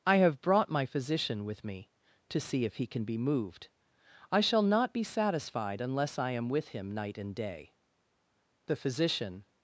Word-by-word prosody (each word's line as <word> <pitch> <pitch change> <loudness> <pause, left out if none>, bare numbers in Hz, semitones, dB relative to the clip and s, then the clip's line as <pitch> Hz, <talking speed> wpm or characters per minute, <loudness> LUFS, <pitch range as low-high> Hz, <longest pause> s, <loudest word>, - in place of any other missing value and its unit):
"I 190 +1 +8
have 175 -8 +6
brought 195 +3 +5
my 145 -4 +1
physician 135 -6 -1
with 105 -1 -8
me, 95 -3 -10 0.4
to - - 0
see 130 -4 -1
if 110 - -5
he 130 - -2
can 110 0 -4
be 115 0 -3
moved. 120 - -1 0.6
I 195 +2 +6
shall 220 0 +5
not 215 +6 +4
be 230 -2 0
satisfied 160 - -2
unless 140 +3 -1
I 125 - 0
am 120 -1 -2
with 150 +3 -1
him 100 0 -8
night 105 0 -6
and 100 -1 -8
day." 105 -5 -7 0.9
The - - -1
physician 125 - -1
130 Hz, 180 wpm, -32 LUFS, 105-165 Hz, 0.9 s, I